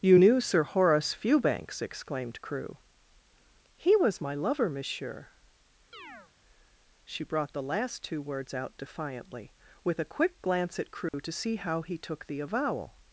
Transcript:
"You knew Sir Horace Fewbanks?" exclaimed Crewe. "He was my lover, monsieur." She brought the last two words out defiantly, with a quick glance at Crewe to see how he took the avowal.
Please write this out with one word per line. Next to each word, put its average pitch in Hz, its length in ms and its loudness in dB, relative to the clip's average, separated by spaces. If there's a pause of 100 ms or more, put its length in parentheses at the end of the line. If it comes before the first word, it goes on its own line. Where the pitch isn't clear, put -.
"You 185 140 10
knew 208 240 10
Sir 170 240 2
Horace 160 500 2
Fewbanks?" 208 680 0
exclaimed 123 580 -8
Crewe. - 380 -10 (960)
"He 415 220 4
was 285 240 2
my 143 120 -4
lover, 196 360 0
monsieur." 139 580 -8 (1800)
She - 200 -10
brought 151 300 -4
the 143 80 -6
last 180 420 -4
two 151 180 -6
words 139 320 -8
out 131 240 -6
defiantly, 131 760 -10 (320)
with 175 140 0
a 156 80 -4
quick - 360 -2
glance 180 360 -2
at - 140 -6
Crewe 156 300 -6
to 165 100 -8
see 226 240 -4
how 165 260 -4
he 165 160 -8
took - 300 -10
the 143 120 -6
avowal. 165 540 -4 (180)